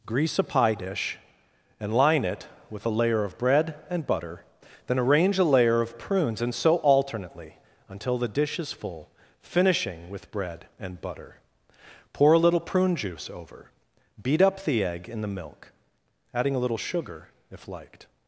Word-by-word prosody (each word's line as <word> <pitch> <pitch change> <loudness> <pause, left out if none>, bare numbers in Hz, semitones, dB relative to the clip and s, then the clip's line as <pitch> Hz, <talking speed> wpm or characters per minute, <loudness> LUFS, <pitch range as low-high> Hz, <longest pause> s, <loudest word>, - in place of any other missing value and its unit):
Grease 145 +6 -1
a - - +5
pie 120 -5 +3
dish 95 -2 -5 0.6
and 105 0 -5
line 145 +4 +4
it - - -5 0.2
with 105 0 -10
a 115 -2 0
layer 115 -1 +2
of 100 -3 -7
bread 145 +6 +2
and 175 -4 -4
butter, 85 0 -4 0.4
then 125 - 0
arrange 150 +10 +4
a 190 - +5
layer 120 -7 +5
of 115 0 -6
prunes, 155 - -1
and 120 0 -2
so 160 +8 +4
alternately 135 - 0 0.3
until 115 +6 -3
the 120 0 -1
dish 145 +7 -1
is 170 -4 -5
full, 80 -4 -10 0.3
finishing 100 - 0
with 100 -1 -12
bread 90 -5 -6
and 90 -4 -10
butter; - - -10 0.8
pour 150 +2 +6
a 165 - +7
little 170 +1 +4
prune 185 +1 +1
juice 95 - -6
over, - - -15 0.5
beat 140 - +1
up 195 0 +3
the 120 -9 +1
egg 85 -1 -5
in 115 -2 -7
the 105 - -4
milk, 95 -4 -10 0.6
adding 130 +3 0
a - - 0
little 120 -3 -2
sugar 85 - -6 0.2
if - - -17
liked. - - -14
120 Hz, 170 wpm, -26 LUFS, 100-155 Hz, 0.8 s, a